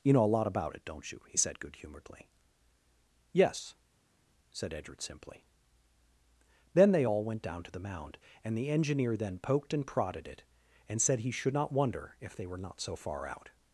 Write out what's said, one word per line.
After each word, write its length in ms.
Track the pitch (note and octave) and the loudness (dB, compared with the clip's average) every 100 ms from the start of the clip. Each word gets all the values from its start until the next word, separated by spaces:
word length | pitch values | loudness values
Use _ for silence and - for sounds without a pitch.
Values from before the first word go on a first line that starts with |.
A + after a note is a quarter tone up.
"You 100 | C#3 | 8
know 120 | C3+ | 6
a 100 | G#2+ | 6
lot 120 | A2 G#2 | 4 2
about 280 | F#2+ D#2 | -2 -4
it, 80 | - | -8
don't 260 | - D#2 - | -12 -12 -12
you?" 100 | - - | -14 -4
he 80 | - | -2
said 220 | - - | -2 -2
good 160 | D2 | -12
humoredly. 520 | - D2+ D2 - - - _ _ _ _ _ _ _ _ _ _ | -12 -16 -16 -18 -20 -20 _ _ _ _ _ _ _ _ _ _
"Yes," 420 | E3+ F#3 - - - _ _ _ _ _ _ _ | 4 4 2 -14 -18 _ _ _ _ _ _ _
said 240 | - F#2+ | -10 -8
Edred 260 | D2+ - C2+ | -8 -12 -12
simply. 460 | - C#2+ - - _ _ _ _ _ _ _ _ _ _ _ _ _ | -12 -12 -16 -18 _ _ _ _ _ _ _ _ _ _ _ _ _
Then 160 | D#3+ G3+ | 6 8
they 160 | F3+ | 8
all 220 | A#2+ G#2 A2 | 4 2 0
went 160 | A2 | -4
down 200 | - E2+ | -6 -8
to 80 | E2+ | -8
the 80 | F#2 | -8
mound, 380 | G2 F2+ D#2+ - - - | -8 -8 -10 -16 -20 -12
and 160 | A2 A2+ | -4 -2
the 120 | C#3 | 0
engineer 480 | D3+ D3 C#3+ A#2+ G#2+ | 2 2 2 2 0
then 220 | G#2 F#2 | -2 -4
poked 360 | - C#3+ - | 0 0 2
and 140 | D3+ C#3 | -2 0
prodded 400 | - F#2+ E2 C#2 | -2 -2 -4 -12
it 160 | C2 _ _ _ _ - | -18 _ _ _ _ -8
and 140 | A2 | 0
said 200 | - B2+ | 2 2
he 100 | A#2 | 0
should 240 | - C3+ | -2 0
not 180 | C#3+ D3 | 0 0
wonder 460 | C#3 C3+ - - - | 2 2 0 -10 -14
if 160 | - | -12
they 120 | - F2+ | -10 -8
were 100 | F2+ | -8
not 240 | F#2 - | -10 -8
so 160 | - E2 | -8 -6
far 320 | - D2 C#2 | -6 -6 -6
out. 220 | - - _ _ | -10 -14 _ _